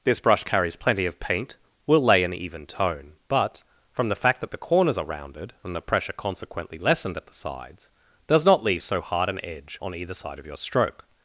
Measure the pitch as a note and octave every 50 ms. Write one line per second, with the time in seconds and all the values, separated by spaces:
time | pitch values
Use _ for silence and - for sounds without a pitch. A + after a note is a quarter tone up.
0 | _ B2+ A#2+ - - A#2+ G#2 - - - - G2 F2+ E2+ - - - B2+ A2 G2
1 | F#2 F2 - _ - - F#2 F2+ B2+ - - _ _ _ _ _ _ - D3+ D#3+
2 | C3 A#2 G2+ F#2 F2+ F2 F2 F2 F2+ F2 D#2+ D#2 D2+ - - - G2 F2+ D#2+ C#2+
3 | C#2 D2 D#2+ _ _ _ C#3 C3 G#2+ A2 - - _ _ _ _ _ _ _ -
4 | B2 A2 G2+ - - B2+ B2+ - - - - - - - E3+ F#3 F#3 D#3 A#2+ F#2+
5 | D#2 D2+ D#2 D2 C#2+ C#2 C2+ D2+ F2 A2+ - _ _ F#2+ F2 E2 _ - - F#2+
6 | - - - - - G2+ F#2 - - _ - - E2+ - D#2+ D#2+ F2 B2 E3 -
7 | - G2+ E2 - _ - - - - D#2 C2+ B1+ B1 B1+ E2+ - - _ _ _
8 | _ _ _ _ _ - D3+ D#3+ D3+ F#3+ F#3+ A#2+ A2 G#2+ F#2 E2 - - G#2 F2+
9 | - - F2+ F2 F#2 F#2 F#2+ F#2+ - F2 E2 C#2+ C#2+ D2+ - - - F#2+ F2 E2+
10 | F2+ E2+ F#2 - - D2 C#2+ C#2+ C2+ D2+ D2 - - - - C3 A2 D#2 - -
11 | _ _ _ _